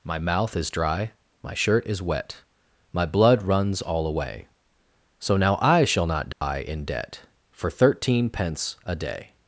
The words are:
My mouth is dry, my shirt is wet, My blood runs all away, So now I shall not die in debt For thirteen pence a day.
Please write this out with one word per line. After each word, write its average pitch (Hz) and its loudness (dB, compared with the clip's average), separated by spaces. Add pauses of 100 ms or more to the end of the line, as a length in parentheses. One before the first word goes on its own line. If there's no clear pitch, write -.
My 82 -4
mouth 87 0
is 80 -2
dry, 82 -2 (320)
my - -10
shirt 110 2
is 101 -6
wet, 85 -4 (540)
My 87 0
blood 107 6
runs 98 0
all 80 -2
away, 69 -6 (720)
So 101 0
now 98 4
I 156 4
shall 90 2
not 78 -2
die 71 -6
in 76 -6
debt - -8 (280)
For - -6
thirteen 120 2
pence - -4 (100)
a 90 -4
day. 65 -8 (140)